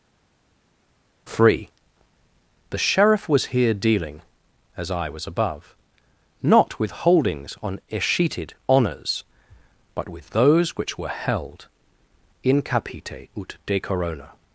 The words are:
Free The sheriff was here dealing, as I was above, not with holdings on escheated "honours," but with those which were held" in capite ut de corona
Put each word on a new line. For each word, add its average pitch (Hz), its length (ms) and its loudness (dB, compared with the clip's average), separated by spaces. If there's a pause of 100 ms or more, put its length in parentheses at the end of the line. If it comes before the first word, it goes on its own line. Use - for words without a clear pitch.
(1300)
Free 107 420 2 (1000)
The 98 80 -8
sheriff 214 500 2
was 147 200 2
here 120 260 2
dealing, 98 480 0 (560)
as 87 120 -8
I 87 200 -4
was 78 180 -10
above, 85 460 -4 (680)
not 202 380 2
with 107 100 0
holdings 101 720 0
on 98 180 -4 (120)
escheated 104 600 -2 (160)
"honours," 127 560 0 (680)
but - 140 -4
with 80 240 -14
those 151 480 4
which - 200 -6
were 80 120 -6
held" 80 580 -6 (760)
in 135 180 4
capite - 760 -6
ut - 300 -10
de 98 140 0
corona 85 560 -4 (180)